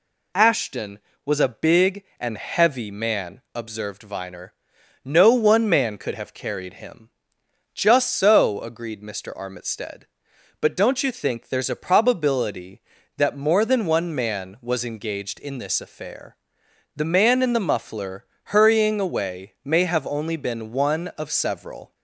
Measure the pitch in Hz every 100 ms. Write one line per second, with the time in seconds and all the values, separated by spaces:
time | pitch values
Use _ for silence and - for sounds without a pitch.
0 | _ _ _ 185 226 220 - 127 104 101
1 | _ _ - 147 135 113 156 170 190 190
2 | _ _ 120 107 - - 170 131 107 101
3 | 113 107 90 - _ 120 110 110 104 95
4 | 101 98 90 90 92 _ _ _ _ _
5 | 135 156 208 247 214 220 220 160 117 104
6 | - 107 104 - 117 101 92 - 98 80
7 | 113 _ _ _ _ _ _ - 208 254
8 | - - 196 214 127 101 117 117 113 104
9 | 104 104 - - 95 95 - - 90 -
10 | - _ _ _ _ _ 151 139 214 262
11 | 269 - 139 117 _ 131 127 123 - 190
12 | 226 196 147 135 110 98 90 95 _ _
13 | _ - 143 131 147 180 214 254 185 160
14 | 175 147 113 101 95 107 117 123 120 110
15 | 107 101 98 - 143 135 98 - 98 -
16 | 92 - - _ _ _ _ _ _ -
17 | 160 180 220 254 254 233 175 123 - 110
18 | 95 95 _ _ - 208 220 220 214 214
19 | 190 120 98 92 98 _ 135 165 180 170
20 | 135 147 160 165 123 117 110 123 143 160
21 | 175 - 156 - 113 95 85 62 - _